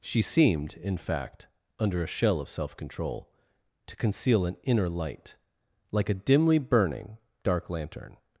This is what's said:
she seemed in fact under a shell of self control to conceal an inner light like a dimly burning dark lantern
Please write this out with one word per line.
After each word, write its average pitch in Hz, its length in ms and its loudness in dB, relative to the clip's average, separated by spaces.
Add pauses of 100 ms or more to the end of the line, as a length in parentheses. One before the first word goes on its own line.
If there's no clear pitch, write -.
she - 220 0
seemed 85 500 4
in 95 240 -4
fact - 480 -6 (340)
under 92 220 0
a 80 60 -2
shell 95 340 0
of 69 80 -8
self 76 260 -6
control 69 560 -8 (540)
to - 100 -16
conceal 104 520 2
an 87 160 -4
inner 110 260 2
light 85 460 -6 (560)
like 104 180 0
a 101 60 0
dimly 156 420 4
burning 107 640 0 (240)
dark 90 260 0
lantern 78 480 -8 (240)